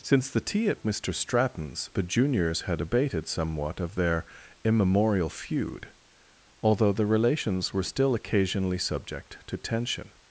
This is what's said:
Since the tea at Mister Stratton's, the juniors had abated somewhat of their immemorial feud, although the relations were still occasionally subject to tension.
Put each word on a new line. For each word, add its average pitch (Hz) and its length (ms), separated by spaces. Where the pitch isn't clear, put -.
Since 131 280
the 113 100
tea 220 260
at - 160
Mister 104 300
Stratton's, 85 800
the 104 80
juniors 92 600
had 85 200
abated 101 460
somewhat 80 520
of 87 140
their 85 320
immemorial 101 640
feud, 87 600
although 107 280
the 104 140
relations 110 680
were 95 120
still 135 320
occasionally 95 640
subject - 680
to - 120
tension. - 540